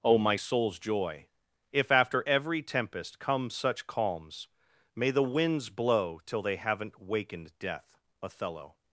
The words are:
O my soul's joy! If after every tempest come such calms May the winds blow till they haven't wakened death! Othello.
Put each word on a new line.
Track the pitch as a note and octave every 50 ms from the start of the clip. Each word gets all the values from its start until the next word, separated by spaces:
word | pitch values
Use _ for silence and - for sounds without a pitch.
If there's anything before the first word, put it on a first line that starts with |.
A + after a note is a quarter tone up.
| -
O | A#2 A#2
my | A2+ G#2+ G#2 G#2
soul's | G2 - - C3 A#2+ A#2 G#2+ F2 -
joy! | - G#2+ G#2+ G#2 F#2 E2+ D#2 D2 D2+ _ _ _ _ _ _ _ _ _
If | - C#3+ C3 -
after | C#3 C3 B2+ - - B2+ -
every | D3 C#3+ C#3 C#3+ D#3+ E3 D#3+
tempest | C#3 - - B2+ A2+ G2 - F2+ E2 - - _
come | - - C#3 C3 B2+ A#2
such | - - - C3 A#2 - -
calms | - - B2 A2 G2 F2 E2 D#2 D#2 - - - _ _ _ _ _ _ _ _ _ _
May | A2+ B2 C3+
the | B2+ C#3
winds | C#3 B2+ B2+ D#3 E3 E3 D#3+ D3 B2 G#2
blow | F#2+ - A#2 B2 A#2 G#2+ F#2+ E2+ E2 E2 _
till | - - A2
they | G2 G#2 G2
haven't | F2 - A2 G#2+ G2 G#2+ G#2 - -
wakened | F2+ F#2 A2 G#2+ G2+ - G2 E2+ D#2+ D#2+ _ _
death! | - F#2 E2 C#2+ _ _ _ _ _ _ _ _
Othello. | - F#2 - - G#2+ F2+ E2 D#2 C#2+ D2+ _ _ _ _